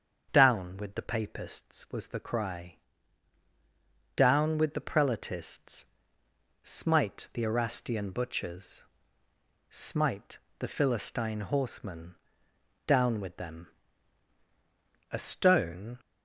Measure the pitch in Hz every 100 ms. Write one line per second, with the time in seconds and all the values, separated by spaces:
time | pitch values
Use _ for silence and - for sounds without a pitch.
0 | _ _ _ 147 135 107 90 95 104 -
1 | - 117 107 - 87 - _ - - 120
2 | - 113 - 117 98 87 87 - _ _
3 | _ _ _ _ _ _ _ _ _ _
4 | _ - 127 143 156 156 156 147 - 160
5 | 143 113 - 90 - - - - - _
6 | _ _ _ _ _ _ - - - 160
7 | 107 - - - 110 117 117 - - 110
8 | 101 98 123 - 90 90 - - - _
9 | _ _ _ _ _ _ _ - - 151
10 | 151 101 _ - _ _ 123 - 139 113
11 | - - 110 107 95 139 131 - 101 82
12 | 85 - _ _ _ _ _ _ - 135
13 | 123 110 95 - 85 80 85 _ _ _
14 | _ _ _ _ _ _ _ _ _ _
15 | _ - - - 185 175 85 87 107 123
16 | _ _